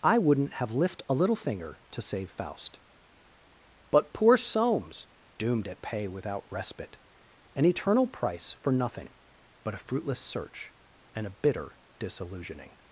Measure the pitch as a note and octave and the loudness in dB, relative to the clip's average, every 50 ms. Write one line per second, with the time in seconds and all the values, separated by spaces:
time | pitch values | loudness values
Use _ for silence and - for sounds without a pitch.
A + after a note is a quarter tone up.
0 | - D#3+ G#3 A#3+ F#3+ D3 C#3+ C3+ C#3 C#3+ - - A#2+ G#2+ A2+ B2+ E3+ F#3 - - | 4 4 4 6 6 6 6 6 4 -2 -2 -4 -4 -2 0 0 0 0 -2 -6
1 | - - C3+ C3 F3 G3+ A#3 - - C#3+ A2 F2+ E2 D#2 - - - _ - - | -2 -2 2 2 4 2 2 0 -2 -4 -4 -4 -6 -10 -12 -14 -14 _ -6 -4
2 | - - - F#2+ F#2+ F2+ - - G2 D2+ C#2+ - - - - - - _ - - | -2 -2 -2 -2 -4 -6 -8 -8 -8 -8 -8 -8 -8 -10 -10 -10 -20 _ -20 -20
3 | - - - - - - - - - - - - - - - - - - - D3 | -20 -20 -20 -20 -20 -20 -20 -20 -20 -20 -20 -20 -20 -20 -20 -20 -4 4 4 4
4 | D3 - - - G#3+ A3 B3+ - - - - A3 A3+ B3 A3+ C3 F2 F#2 - - | 4 4 -2 4 6 8 8 6 4 0 2 2 2 2 2 0 -2 -8 -16 -18
5 | - - - _ - - _ - A2 A#2 B2 A2+ G2 F#2+ F#2 - - - - G#2+ | -18 -20 -20 _ -20 -20 _ -4 -2 0 0 0 -2 -4 -8 -10 -8 -6 -4 -4
6 | G#2 F#2+ F#2 G2 - G#2+ G2+ G2+ - - F#2+ F#2+ F#2+ - - - D#2 - - - | -4 -4 -6 -6 -6 -6 -6 -6 -8 -8 -8 -6 -6 -6 -8 -8 -14 -14 -14 -20
7 | - - - - - - - - _ - - C3+ C#3+ F3 F3 - - G3 G#3 B3+ | -20 -20 -20 -20 -20 -20 -20 -20 _ -8 0 4 4 4 4 2 2 2 4 4
8 | C4 B3+ - - - G2+ F2 F2 - - - - - C#3+ C3 B2+ B2+ A#2 - - | 2 2 0 -4 -2 -2 -2 -4 -8 -10 -10 -2 0 2 2 2 2 -2 -4 -8
9 | D#2 - - - - - - - _ _ _ - _ A2 G2+ - - - B2 C#3+ | -12 -14 -18 -20 -20 -20 -20 -20 _ _ _ -8 _ -8 -8 -8 -8 -4 -4 -4
10 | - C#3+ B2+ - - - - A2 D#2+ - - - - - - - - - - - | -2 -2 -4 -2 -4 -4 -4 -6 -8 -8 -12 -16 -16 -16 -18 -20 -20 -20 -20 -20
11 | - - - A2 G#2+ G2 F#2+ - - D3 C3 F2 D2 C#2 - - - - - - | -20 -10 -8 -6 -6 -6 -6 2 2 2 2 2 -6 -10 -14 -20 -20 -20 -10 -8
12 | A2 F#2 - - F#2 F2 F#2+ F2+ F2 - D#2 - - - - - - - | -8 -8 -6 -8 -8 -8 -8 -10 -10 -10 -12 -12 -14 -18 -20 -20 -20 -20